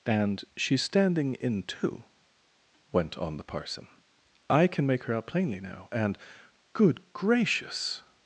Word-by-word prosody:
"And 105 -4 +1
she's 135 -2 +2
standing 175 -10 +3
in, 110 -7 -2
too," - - -4 0.9
went 85 -4 0
on 80 -4 -5
the - - -11
parson. - - -8 0.6
"I 155 +6 +7
can 165 -5 +1
make 130 -1 +1
her 115 - -2
out 115 0 -3
plainly 175 - -1
now, 95 0 -13
and, 105 -4 -1 0.6
good - - +4
gracious! 485 - +1
125 Hz, 140 wpm, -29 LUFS, -, 0.9 s, I